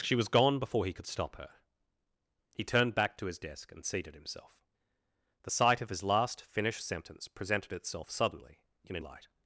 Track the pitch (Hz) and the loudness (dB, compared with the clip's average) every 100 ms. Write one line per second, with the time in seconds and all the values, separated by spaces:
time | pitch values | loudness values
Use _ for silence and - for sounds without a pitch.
0 | - 123 107 120 135 139 120 117 95 - | 2 2 6 6 6 4 0 0 0 -4
1 | - - 78 - 71 - _ _ _ _ | -8 -6 -6 -6 -16 -18 _ _ _ _
2 | _ _ _ _ _ - 107 120 120 110 | _ _ _ _ _ -10 0 2 2 2
3 | 107 - 95 85 80 73 - 82 - 98 | -2 -2 -8 -8 -12 -12 -16 -12 -6 -6
4 | 82 76 78 - - _ _ _ _ _ | -6 -14 -14 -16 -18 _ _ _ _ _
5 | _ _ _ _ - - 120 120 113 92 | _ _ _ _ -8 4 6 6 0 -4
6 | 98 104 120 - - - 107 - - 85 | 2 4 4 -4 -6 -2 -2 -2 -6 -8
7 | - 76 - - 98 104 - 90 - 85 | -8 -16 -16 -10 -2 -2 -2 -10 -8 -10
8 | 80 - 113 - 58 78 _ _ - 87 | -10 0 0 0 -18 -20 _ _ -10 -8
9 | 71 - - _ | -8 -16 -20 _